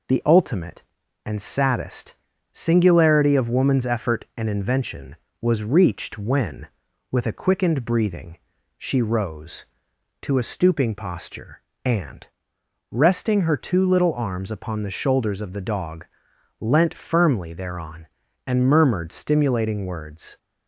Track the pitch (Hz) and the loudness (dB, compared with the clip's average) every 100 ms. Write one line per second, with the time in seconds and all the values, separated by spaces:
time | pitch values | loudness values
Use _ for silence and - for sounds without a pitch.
0 | _ 131 - 175 - 101 82 - _ _ | _ 0 6 4 4 -6 -6 -14 _ _
1 | _ _ - 104 - - 135 113 - - | _ _ -6 -4 -2 0 0 0 -4 -8
2 | - _ _ _ _ - - 175 180 170 | -10 _ _ _ _ -4 2 4 6 6
3 | 160 151 143 139 117 123 139 135 120 120 | 6 4 4 2 2 0 2 2 0 -2
4 | - 117 - - 110 104 98 131 - 73 | -2 -4 -4 -6 -2 -2 0 -2 -2 -10
5 | 69 71 _ _ 117 110 107 151 165 - | -14 -18 _ _ 0 0 2 4 4 2
6 | - - 104 139 92 64 73 _ _ _ | -8 -6 -2 0 0 -6 -16 _ _ _
7 | _ 127 113 - - 185 180 147 113 117 | _ -2 -2 -2 0 2 2 0 0 0
8 | 107 82 - 85 _ _ _ _ - 131 | 0 -4 -12 -16 _ _ _ _ -2 0
9 | 110 113 92 78 80 - - _ _ _ | 0 0 -2 -6 -10 -10 -10 _ _ _
10 | _ _ - 135 117 - 185 170 117 104 | _ _ -2 0 0 2 2 4 -2 -2
11 | 95 87 - - 60 - _ _ 127 110 | -8 -8 -10 -12 -16 -20 _ _ -2 -2
12 | 71 78 - _ _ _ _ _ _ 113 | -4 -16 -20 _ _ _ _ _ _ 2
13 | 156 185 - 208 165 147 - 180 185 185 | 2 2 0 0 0 -2 0 0 2 2
14 | 180 123 107 92 98 107 - 107 104 - | 2 0 -4 -4 -6 -8 -6 -4 -4 -2
15 | 139 131 110 98 101 98 98 101 82 82 | 0 2 0 -2 -6 -6 -4 -4 -4 -8
16 | - _ _ _ _ _ 110 147 170 - | -14 _ _ _ _ _ 0 2 2 -2
17 | - 165 170 113 82 82 90 90 80 80 | -2 2 4 2 -4 -8 -6 -6 -8 -12
18 | 80 _ _ _ - 127 127 151 147 95 | -18 _ _ _ -4 0 4 4 4 2
19 | 82 - - 151 143 120 110 104 92 87 | -4 -6 0 2 2 0 0 -2 -4 -6
20 | 76 76 - - _ _ | -8 -12 -12 -14 _ _